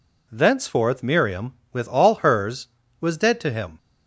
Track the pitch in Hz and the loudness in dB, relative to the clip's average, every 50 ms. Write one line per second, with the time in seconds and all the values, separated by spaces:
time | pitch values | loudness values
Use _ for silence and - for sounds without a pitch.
0 | _ _ _ _ _ _ 113 110 147 208 269 254 - - - 127 113 117 127 - | _ _ _ _ _ _ -2 2 2 2 4 2 -4 -4 -2 0 0 0 0 -2
1 | - 120 151 175 139 104 90 90 107 127 - _ _ _ - 123 117 - 120 131 | -2 0 0 0 0 0 -2 -6 -8 -10 -12 _ _ _ -8 -8 -6 -2 2 4
2 | 170 214 220 - - 156 123 104 98 107 123 135 - _ _ _ _ _ _ _ | 4 4 4 4 2 2 2 2 0 -4 -8 -10 -14 _ _ _ _ _ _ _
3 | - 170 165 156 - 226 240 233 - 151 113 110 101 85 78 - _ _ _ _ | -6 -6 -2 0 0 0 0 0 -4 -4 -4 -4 -6 -8 -12 -20 _ _ _ _
4 | _ | _